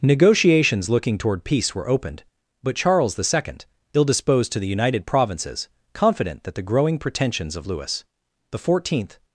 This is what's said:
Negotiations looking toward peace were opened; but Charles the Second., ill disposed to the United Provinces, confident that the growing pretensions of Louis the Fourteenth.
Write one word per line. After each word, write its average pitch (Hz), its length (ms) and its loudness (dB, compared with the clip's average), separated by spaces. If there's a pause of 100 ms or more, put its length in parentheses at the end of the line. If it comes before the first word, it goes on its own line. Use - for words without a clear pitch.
Negotiations 147 840 4
looking 113 300 0
toward 98 260 -2
peace - 320 -2
were 95 140 -6
opened; 85 340 -4 (400)
but 127 140 -4
Charles 180 380 2
the 104 80 -4
Second., - 420 -4 (280)
ill 147 100 4
disposed 131 480 2
to 107 80 -4
the 98 80 -4
United 107 380 -2
Provinces, 95 640 -2 (240)
confident 127 520 0
that 90 100 -10
the 101 80 -6
growing 143 380 0
pretensions 104 560 -4
of 80 120 -10
Louis 76 380 -8 (480)
the 113 60 -8
Fourteenth. 170 600 -2 (160)